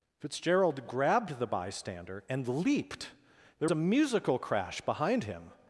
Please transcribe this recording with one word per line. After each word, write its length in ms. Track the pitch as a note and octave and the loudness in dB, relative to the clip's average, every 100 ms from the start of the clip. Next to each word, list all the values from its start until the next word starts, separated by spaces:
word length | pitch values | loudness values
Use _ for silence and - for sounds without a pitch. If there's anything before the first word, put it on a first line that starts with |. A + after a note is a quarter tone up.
| _ _ | _ _
Fitzgerald 680 | D3 - D#3+ F3+ F#3 C3 A#2+ | -10 -4 2 4 4 0 -6
grabbed 520 | B2 C#3+ A3 G3 B2+ | 0 2 2 0 -4
the 80 | A#2 | -2
bystander 760 | G2+ F#2 - - F2+ F2 G2 - | -2 -4 -8 -8 -10 -10 -12 -4
and 180 | C3 B2 | -4 -2
leaped. 640 | C3 G#3 C4 - - - - _ - - _ | 0 2 0 -2 -10 -14 -16 _ -20 -20 _
There 100 | D#3 | 0
a 40 | |
musical 640 | D#3 E3+ B3+ D4+ A#3 - B2+ | 2 4 4 2 2 2 0
crash 420 | - G#2+ F2 - | 2 0 0 -4
behind 440 | - A2+ D#3+ B3 | -4 0 0 0
him. 260 | G#2 E2+ E2 - | -2 -8 -12 -20